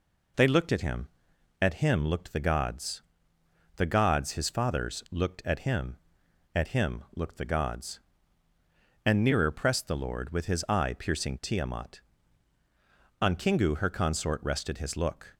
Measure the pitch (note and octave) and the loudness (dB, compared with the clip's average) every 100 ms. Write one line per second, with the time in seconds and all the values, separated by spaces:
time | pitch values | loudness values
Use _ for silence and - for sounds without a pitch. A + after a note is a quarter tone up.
0 | _ _ _ - C3 D3 E3+ G#2+ D2+ A#1+ | _ _ _ 2 4 4 2 -2 0 -4
1 | C#2 _ _ _ _ _ F#2+ - D3+ G2+ | -8 _ _ _ _ _ 0 2 2 2
2 | D2+ F2 - D#2+ D#2+ D#2 B1 B1 - - | 2 -2 -4 -2 0 2 0 -6 -10 -12
3 | _ _ _ _ _ _ _ - F2 G#2+ | _ _ _ _ _ _ _ -2 2 4
4 | G#2 D2+ C#2+ - D#2 - B2 D2+ A#1+ - | 4 2 0 -4 -4 -2 -2 -2 -4 -8
5 | - F2 F2+ - - D#2+ C3+ A2+ B1+ A#1+ | -8 -2 -2 -2 -4 -2 0 -2 -4 -10
6 | _ _ _ _ _ F2+ E2 C3 E2 A#1+ | _ _ _ _ _ -2 0 0 0 -2
7 | - - E2 - C2 D#2+ C2+ A#1+ - - | -10 -6 -6 -6 -2 0 0 -4 -12 -14
8 | _ _ _ _ _ _ _ _ _ _ | _ _ _ _ _ _ _ _ _ _
9 | G#2+ G#2 A#2+ C3+ D#2 - B2+ B2+ - D2+ | 2 4 4 4 2 2 0 0 -2 -4
10 | C2 A#1+ B1+ E2+ E2+ E2+ - G#2 C2+ A#1+ | -4 -6 -4 -4 -2 -2 0 0 0 -2
11 | - D2+ D2 C2 - G#2 C2 A#1 - - | -4 -2 -2 -6 -4 -2 -2 -6 -10 -18
12 | _ _ _ _ _ _ _ _ _ _ | _ _ _ _ _ _ _ _ _ _
13 | _ _ G2+ F2 F#3+ F#3+ F2+ D2 F#2 - | _ _ 0 2 2 4 2 2 -2 0
14 | E2 D#2+ D#2+ D#2 D2+ C#2+ - D#2 D2+ D2+ | 0 0 -2 -2 -2 -4 -4 -6 -6 -2
15 | E2 - - | -4 -4 -20